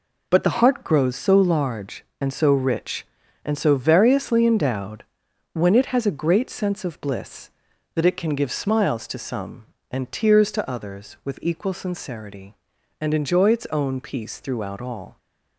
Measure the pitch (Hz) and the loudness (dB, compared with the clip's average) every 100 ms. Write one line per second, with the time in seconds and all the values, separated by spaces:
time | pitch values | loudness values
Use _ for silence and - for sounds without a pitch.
0 | _ _ _ 180 175 - 247 269 - 156 | _ _ _ 2 2 4 4 4 0 2
1 | 131 - - 196 185 160 139 113 101 - | 2 0 4 4 4 2 0 -4 -8 -14
2 | _ _ 135 - 147 139 131 110 - - | _ _ -4 2 2 4 2 -2 -6 -12
3 | - _ _ _ - 147 151 139 127 165 | -12 _ _ _ -6 -2 2 2 4 6
4 | 233 269 - 233 233 226 143 104 98 110 | 6 2 2 2 2 2 0 -2 -6 -12
5 | - _ _ _ _ 160 180 220 262 254 | -18 _ _ _ _ 0 4 4 2 0
6 | 214 143 156 190 254 - 202 202 180 - | -2 -2 2 2 0 -4 -4 -2 -6 -6
7 | 143 117 - - - _ _ _ _ - | -4 -4 -6 -16 -20 _ _ _ _ 0
8 | 170 175 165 139 135 - - 220 180 113 | 0 0 -4 -2 -2 -2 -2 0 0 -2
9 | - 127 - 113 95 98 - _ _ 131 | -6 -12 -6 -6 -6 -12 -20 _ _ -6
10 | 127 - 220 214 208 - - 123 101 98 | -6 -2 4 4 4 -2 -4 -6 -8 -12
11 | - - - - 170 165 190 180 180 175 | -14 -10 -10 -4 -4 -4 -6 -6 -6 -8
12 | - 113 107 98 98 _ _ _ _ _ | -8 -10 -10 -14 -18 _ _ _ _ _
13 | 151 151 143 175 202 226 - 151 139 131 | -2 -2 0 2 4 2 -2 -2 -2 -4
14 | - 131 110 - - 120 101 98 127 110 | -6 -8 -8 -10 -6 -4 -4 -6 -8 -10
15 | 92 _ _ _ _ | -12 _ _ _ _